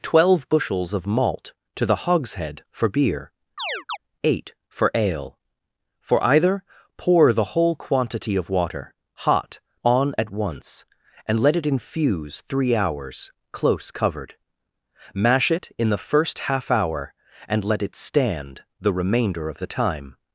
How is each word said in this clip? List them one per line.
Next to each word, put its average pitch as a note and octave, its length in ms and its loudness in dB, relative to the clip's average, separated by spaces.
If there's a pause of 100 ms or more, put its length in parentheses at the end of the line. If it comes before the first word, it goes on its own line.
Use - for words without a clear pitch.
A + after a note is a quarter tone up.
Twelve E3+ 480 4
bushels F#2 460 0
of F2+ 100 -4
malt G#2 480 -2 (220)
to B2 100 -2
the G#2 240 0
hogshead G#2 640 -2
for - 180 -2
beer, F#2 420 -2 (920)
eight - 300 -2 (140)
for - 240 0
ale; E2 460 -4 (640)
for - 200 2
either, E3 440 2 (320)
pour E3 360 4
the G#2 220 0
whole E3+ 220 2
quantity A2+ 580 -2
of F#2 160 -2
water, E2+ 420 -2 (200)
hot, - 480 -2 (240)
on C3 320 2
at A2 140 -4
once, F#2+ 540 -4 (420)
and A2 120 0
let C#3+ 160 4
it D3+ 120 -2
infuse B2 760 -2
three C3 340 -2
hours, D2 560 -4 (200)
close - 400 -2
covered; D#2 460 -4 (760)
mash A#2+ 380 2
it - 260 0
in A2+ 140 2
the G2+ 120 0
first - 460 0
half C3+ 220 -2
hour, D#2+ 420 0 (340)
and G#2+ 160 0
let G#2 200 0
it G2 120 -6
stand D#2+ 680 -2 (180)
the F#2+ 120 2
remainder F#2 560 0
of D2+ 100 -10
the F2+ 80 -4
time. D2+ 500 -4 (180)